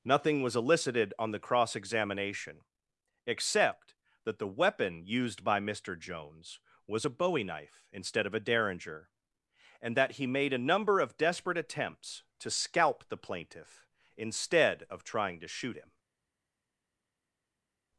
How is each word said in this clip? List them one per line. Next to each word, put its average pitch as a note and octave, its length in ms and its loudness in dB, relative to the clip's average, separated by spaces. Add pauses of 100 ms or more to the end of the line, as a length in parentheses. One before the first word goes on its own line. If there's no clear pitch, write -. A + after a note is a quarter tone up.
(Nothing C#3+ 380 4
was B2 140 0
elicited A#2+ 640 4
on A2 100 0
the G#2 100 -4
cross B2 360 2
examination, G2+ 840 -4 (680)
except - 680 0 (300)
that A2 160 -4
the G#2+ 80 -2
weapon G2 580 0
used A#2 380 -2
by G#2 160 2
Mister G2+ 360 -6
Jones D#2+ 640 -14 (280)
was A2 180 -2
a D3 60 0
bowie D#3+ 340 0
knife D2+ 480 -10
instead G2+ 360 -2
of F#2+ 80 -4
a A2+ 40 0
derringer, G2 680 -2 (720)
and A#2 160 -2
that B2+ 160 2
he C3 140 -4
made C3+ 260 0
a B2 140 0
number G3 320 4
of C#3 180 -2
desperate E3+ 400 0
attempts - 640 -6 (160)
to - 140 -8
scalp - 580 2
the G2+ 80 -6
plaintiff - 720 -12 (280)
instead A2 760 2
of F#2 120 -10
trying F#2+ 380 -2
to E2 80 -12
shoot A#2 300 -6
him. - 160 -20 (2000)